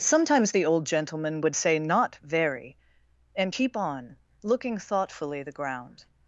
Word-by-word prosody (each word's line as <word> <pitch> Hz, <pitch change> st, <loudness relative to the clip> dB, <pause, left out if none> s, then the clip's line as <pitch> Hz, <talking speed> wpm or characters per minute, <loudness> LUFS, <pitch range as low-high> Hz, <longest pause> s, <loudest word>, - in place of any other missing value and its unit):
Sometimes 295 Hz, -8 st, +5 dB
the 195 Hz, -5 st, +3 dB
old 160 Hz, -1 st, +2 dB
gentleman 155 Hz, 0 st, -2 dB
would 155 Hz, -2 st, +1 dB
say 160 Hz, +3 st, +3 dB
'not 170 Hz, +11 st, +1 dB
very', 155 Hz, -2 st, -1 dB, 0.6 s
and 190 Hz, -1 st, 0 dB
keep 255 Hz, +2 st, -1 dB
on, 140 Hz, -, -6 dB, 0.2 s
looking 245 Hz, +2 st, -1 dB
thoughtfully 175 Hz, -8 st, -4 dB
the 150 Hz, -, -12 dB
ground. 130 Hz, -3 st, -8 dB
160 Hz, 145 wpm, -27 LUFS, 150-210 Hz, 0.6 s, Sometimes